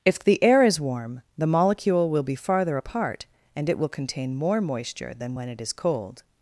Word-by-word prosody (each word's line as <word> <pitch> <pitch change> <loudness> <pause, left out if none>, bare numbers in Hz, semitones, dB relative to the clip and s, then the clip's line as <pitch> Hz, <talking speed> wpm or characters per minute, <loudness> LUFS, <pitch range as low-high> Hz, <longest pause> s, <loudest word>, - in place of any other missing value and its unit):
If 185 0 +3
the 200 -1 +4
air 260 +3 +8
is 210 -10 +5
warm 125 -3 -6 0.2
the 160 - -1
molecule 175 +1 +3
will 150 -2 +1
be 135 0 -4
farther 185 +1 0
apart 215 - -5 0.3
and 150 +3 -4
it 170 - +1
will 155 0 -1
contain 130 -2 -6
more 185 +10 0
moisture 120 - -6
than 120 +1 -8
when 125 -1 -8
it 120 -2 -11
is 115 -1 -3
cold. 135 - -4
150 Hz, 205 wpm, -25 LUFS, 125-185 Hz, 0.3 s, air